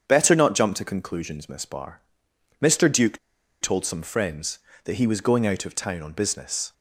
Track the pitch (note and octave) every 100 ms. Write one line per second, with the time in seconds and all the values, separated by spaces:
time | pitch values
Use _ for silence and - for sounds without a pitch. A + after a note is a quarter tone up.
0 | - C#3 - E3 D3 G2+ A2 F#2+ - G2
1 | - F2 E2 D2+ D2 C#2 - C#2+ C#2+ -
2 | _ _ _ _ _ _ D3 D#3+ E3+ C3
3 | A2+ - _ _ _ _ - F#2+ - E2
4 | E2 A#2 F#2+ D2+ D#2 - _ - - F#2
5 | A#2+ G#2+ B2 A#2+ G#2+ F#2+ - - G#2 F2
6 | D#2 E2 G2+ - - - - _